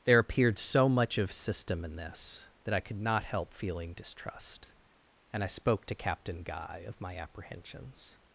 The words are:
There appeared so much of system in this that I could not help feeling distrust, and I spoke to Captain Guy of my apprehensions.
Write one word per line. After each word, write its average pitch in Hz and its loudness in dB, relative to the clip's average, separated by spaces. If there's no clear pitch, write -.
There 120 10
appeared 117 4
so 135 6
much 123 4
of 98 0
system - 0
in 82 -8
this - -8
that 107 -2
I 95 2
could 104 -8
not 110 2
help - -4
feeling 85 -4
distrust, - -12
and 101 0
I - 0
spoke - 2
to - -4
Captain 87 -4
Guy 82 -10
of - -12
my 90 -8
apprehensions. - -12